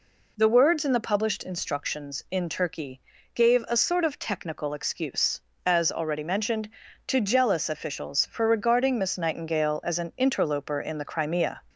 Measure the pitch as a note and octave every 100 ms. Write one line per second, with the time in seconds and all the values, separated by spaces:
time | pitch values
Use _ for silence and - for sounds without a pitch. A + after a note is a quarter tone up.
0 | _ _ _ - A3 A#3+ D4 D#4+ C#4+ B3
1 | - G#3 A3 - - F3+ - C#3+ - D3+
2 | C#3+ C#3+ - F#3 F3 - F3+ - C#3+ -
3 | _ - _ - A#3 A#3+ A3+ A#3 - F4
4 | E4 - - G3+ E3+ D3+ D3 D3 - -
5 | D#3 - - - _ _ F3+ F3 E3 -
6 | D#3 D3+ D#3 G3+ G#3+ A3 G#3+ - - -
7 | - C4 G3+ B3+ B3+ E3 - D3+ D#3 -
8 | D3 C#3+ - - A3+ A3+ A#3 A#3+ C4 B3
9 | F#3+ - E3 D#3 D#3+ D#3+ D3+ D3+ E3+ E3
10 | E3+ - C4 - D#3+ C#3+ - D3 - D#3
11 | C#3+ - D3+ F3 D3+ - -